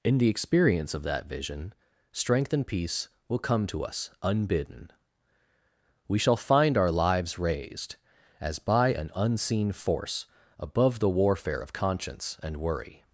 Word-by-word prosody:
In 125 +4 +4
the 120 -3 +5
experience 110 - +3
of 75 -2 -6
that - - -3
vision 75 +8 -8 0.4
strength 130 +4 +1
and 140 -4 +1
peace 85 -6 -2 0.2
will 120 - -1
come 115 -5 0
to - - -5
us - - -5
unbidden. 100 +2 -2 1.2
We 100 +2 +1
shall 120 +2 +5
find 140 +2 +5
our 90 -3 +4
lives 85 +1 +1
raised, 85 -5 -4 0.4
as 75 0 -4
by 120 +9 +3
an 75 0 -6
unseen 105 0 +1
force, - - -2 0.3
above 120 - +2
the 105 - +4
warfare 95 0 +1
of - - -12
conscience 95 -1 -3
and 80 -1 -6
worry. 80 +1 -5
100 Hz, 145 wpm, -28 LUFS, 85-120 Hz, 1.2 s, the